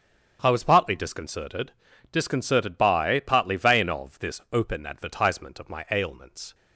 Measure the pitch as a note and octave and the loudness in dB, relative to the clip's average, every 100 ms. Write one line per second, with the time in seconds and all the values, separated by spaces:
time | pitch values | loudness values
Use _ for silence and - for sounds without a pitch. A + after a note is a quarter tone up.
0 | _ _ _ _ C3 A#2+ - E3+ - F#2 | _ _ _ _ 2 2 6 4 4 -4
1 | E2 - D#2+ - C#2+ F2+ C3 _ _ _ | -4 -8 -10 -10 -8 -8 -8 _ _ _
2 | _ E3 - C3+ - B2+ G#2 E2+ G#2+ E2+ | _ -6 -2 -4 2 0 0 2 4 4
3 | D#2 C3+ - C3 F#2 F#2+ A#2 A#2+ F2 D2+ | 2 -2 2 2 2 0 4 4 2 -2
4 | C2+ _ F2 - _ A#2+ G#2+ E2 D2 C#2+ | -8 _ -10 -10 _ -4 -2 -6 -10 -12
5 | E2 - G2+ - C#2 - D#2+ D#2 D#2 G2+ | -12 0 0 0 -12 -16 -14 -14 -2 -2
6 | F2+ B1+ B1+ - - _ _ | -2 -8 -20 -18 -18 _ _